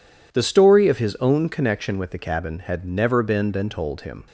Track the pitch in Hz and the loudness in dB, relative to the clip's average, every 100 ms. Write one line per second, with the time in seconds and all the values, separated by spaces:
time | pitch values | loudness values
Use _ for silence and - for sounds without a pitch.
0 | _ _ _ 127 - 202 196 202 196 135 | _ _ _ -2 2 6 8 6 4 2
1 | 110 - 127 147 160 - 127 104 - 98 | -2 0 0 2 0 -2 -2 -2 -4 -6
2 | 92 90 - 82 85 80 92 87 90 92 | -6 -8 -4 -4 -4 -10 -6 -6 -4 -2
3 | 117 123 110 104 104 98 104 - 78 67 | 0 0 0 0 0 -2 -4 -6 -6 -8
4 | - - - | -12 -16 -18